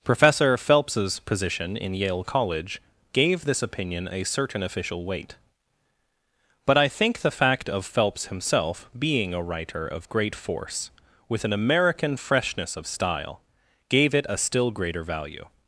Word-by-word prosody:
Professor 140 Hz, 0 st, +6 dB
Phelps's 120 Hz, -10 st, +3 dB
position 95 Hz, -1 st, -3 dB
in 95 Hz, -5 st, -5 dB
Yale 95 Hz, -1 st, -2 dB
College 85 Hz, +1 st, -2 dB, 0.3 s
gave 165 Hz, +5 st, +4 dB
this 140 Hz, -2 st, +1 dB
opinion 90 Hz, -1 st, -5 dB
a 95 Hz, 0 st, -4 dB
certain 120 Hz, -1 st, -2 dB
official 90 Hz, -1 st, -5 dB
weight; 95 Hz, -1 st, -7 dB, 1.3 s
but 140 Hz, -, +6 dB
I 145 Hz, 0 st, +7 dB
think 220 Hz, -, +1 dB
the -, -, +2 dB
fact 130 Hz, -1 st, +2 dB
of 95 Hz, -1 st, -3 dB
Phelps 105 Hz, -4 st, 0 dB
himself 90 Hz, -2 st, -1 dB
being 120 Hz, -, 0 dB
a 85 Hz, -, -3 dB
writer 80 Hz, -1 st, -6 dB
of 80 Hz, +1 st, -9 dB
great 105 Hz, -1 st, 0 dB
force, -, -, -6 dB, 0.4 s
with 115 Hz, -2 st, -3 dB
an 105 Hz, -, 0 dB
American 150 Hz, +6 st, +2 dB
freshness -, -, -1 dB
of -, -, -10 dB
style, -, -, -3 dB, 0.5 s
gave 140 Hz, +2 st, +5 dB
it 145 Hz, -, +3 dB
a -, -, -2 dB
still 125 Hz, -1 st, +2 dB
greater 90 Hz, -5 st, -4 dB
value. 75 Hz, -3 st, -8 dB
105 Hz, 150 wpm, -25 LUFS, 90-140 Hz, 1.3 s, I